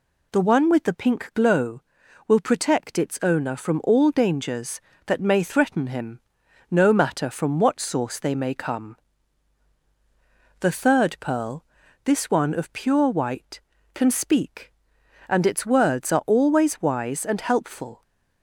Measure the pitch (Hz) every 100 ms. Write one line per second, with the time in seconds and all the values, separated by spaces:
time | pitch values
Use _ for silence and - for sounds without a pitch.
0 | _ _ _ 202 190 247 320 330 - 180
1 | 247 233 - - 226 175 120 117 _ _
2 | _ - - 220 - 240 - 311 - -
3 | 160 - 185 165 135 131 - 160 - 240
4 | 302 277 220 147 135 120 120 - _ _
5 | - 196 196 196 175 277 294 165 131 127
6 | 117 117 _ _ _ _ _ 175 190 214
7 | 139 - 131 - 147 147 240 - - 139
8 | 120 - 147 135 131 135 - 117 110 110
9 | _ _ _ _ _ _ _ _ _ _
10 | _ _ _ _ _ _ 180 - 254 269
11 | 196 - - 123 113 139 _ _ _ _
12 | - 277 - 170 147 156 170 - 254 285
13 | 277 185 123 127 _ - _ _ _ -
14 | 254 - - 294 - - - _ _ _
15 | _ _ - 190 180 - 220 262 202 127
16 | - 160 - 226 285 311 311 - 156 127
17 | 117 143 208 208 - 175 - - 123 113
18 | _ _ _ _